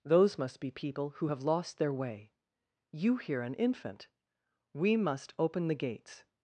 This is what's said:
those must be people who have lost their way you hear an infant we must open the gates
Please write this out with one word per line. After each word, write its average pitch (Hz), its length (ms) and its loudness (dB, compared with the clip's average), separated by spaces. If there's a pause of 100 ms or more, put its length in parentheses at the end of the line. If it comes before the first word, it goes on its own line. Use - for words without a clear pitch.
those 180 300 6
must 131 240 -4
be 131 120 -4
people 143 400 -4 (100)
who 165 60 0
have 135 180 -4
lost 165 340 0
their 147 140 2
way 120 400 -6 (580)
you 220 280 0
hear 139 240 -2
an 123 140 -4
infant 233 520 -4 (640)
we 196 240 2
must 151 420 -2
open 165 300 0
the 160 60 2
gates - 500 -6 (200)